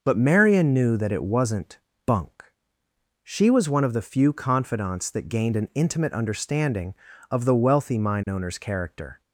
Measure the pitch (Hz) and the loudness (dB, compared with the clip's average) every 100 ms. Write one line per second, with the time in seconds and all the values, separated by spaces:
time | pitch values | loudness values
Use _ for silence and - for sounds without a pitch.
0 | - 107 131 185 214 196 156 131 123 113 | 0 2 4 4 6 4 4 4 2 0
1 | 104 95 82 120 123 107 78 - _ _ | -2 -2 -2 -2 0 -4 -8 -18 _ _
2 | - 110 76 _ - _ _ _ _ _ | -2 -2 -2 _ -20 _ _ _ _ _
3 | _ _ - - 214 254 156 143 135 113 | _ _ -16 0 4 4 2 0 0 -2
4 | - 131 143 143 135 131 123 113 98 92 | -2 2 2 2 -2 -2 0 -4 -4 -4
5 | - 110 78 117 113 107 107 135 160 165 | -6 -8 -4 -2 0 0 -2 -2 -2 0
6 | 156 104 110 104 - 147 151 104 90 - | -4 -2 -4 -4 -4 -2 -2 -2 -6 -12
7 | - - - 127 123 123 123 143 - 117 | -20 -20 -6 -2 2 2 4 2 0 -2
8 | 104 104 98 95 92 - - 98 87 - | 0 -2 -2 -4 -6 -8 -6 -6 -6 -10
9 | 71 62 _ | -16 -16 _